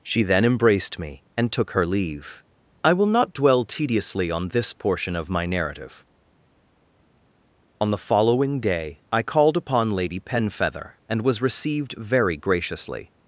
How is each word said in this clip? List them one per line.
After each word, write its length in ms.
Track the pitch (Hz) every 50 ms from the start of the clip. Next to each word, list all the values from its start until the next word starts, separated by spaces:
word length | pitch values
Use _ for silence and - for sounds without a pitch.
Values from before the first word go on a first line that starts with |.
| _
She 200 | - - 120 107
then 220 | 90 95 95 110
embraced 540 | 120 127 113 117 113 104 95 - - - -
me, 240 | 85 76 69 - _ _ _
and 140 | - 120 117
took 200 | - - 110 -
her 140 | - 104 87
leave. 580 | 85 95 101 95 82 73 73 - - - - _ _ _ _ _ _ _ _ -
"I 80 | 160 180
will 180 | 180 208 208
not 220 | 214 233 247 185 _
dwell 320 | - 135 139 131 127 120
tediously 680 | - - - 151 131 117 104 95 - - 98 92 85
on 180 | 82 85 90 87
this 240 | - 120 117 - -
portion 440 | _ - 104 92 - - 92 87
of 120 | 85 80 78
my 160 | 92 87 85
narrative. 600 | 87 92 90 82 73 73 - 67 64 - - _ _ _ _ _ _ _ _ _ _ _ _ _ _ _ _ _ _ _ _ _ _ _ _ _ _ _ _ _ _ _ _ _ _ _ _
On 100 | 107 104
the 140 | 104 98 -
following 560 | - 113 104 110 117 120 127 139 135 143 135
day 400 | 110 104 90 82 80 76 78 _ _ _
I 120 | - 117
called 340 | 113 - - 156 147 156 151
upon 360 | 170 - - 135 120 113 113
Lady 280 | 104 92 90 87 87 95
Penfeather, 760 | _ - 127 117 110 104 - - 95 80 76 - 78 - - _ _
and 140 | - 110 110
was 180 | 107 131 120 104
received 560 | 123 131 - - - 156 151 147 143 123 -
very 380 | - 113 104 127 127 113 92 82
graciously. 800 | 73 - 95 92 87 85 - 85 78 - - 65 53 50 _ _ _ _